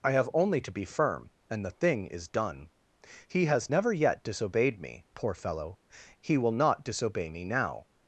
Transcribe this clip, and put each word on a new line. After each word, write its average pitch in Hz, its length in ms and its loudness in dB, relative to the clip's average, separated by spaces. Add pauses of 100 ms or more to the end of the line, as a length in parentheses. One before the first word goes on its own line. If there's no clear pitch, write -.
I 135 80 4
have 131 220 4
only 175 280 2
to - 100 -8
be 98 140 -4
firm, 95 460 -2 (180)
and 107 160 -4
the 90 60 -6
thing 131 360 0
is 85 200 -10
done. 76 420 -4 (580)
He 180 180 2
has 143 260 2
never 202 240 2
yet 151 300 2
disobeyed 110 580 0
me, 60 240 -14 (100)
poor 104 200 -4
fellow. 80 440 -8 (420)
He 160 160 0
will 117 140 4
not 131 340 2
disobey 107 440 -4
me 85 160 -10
now. 95 400 -2 (220)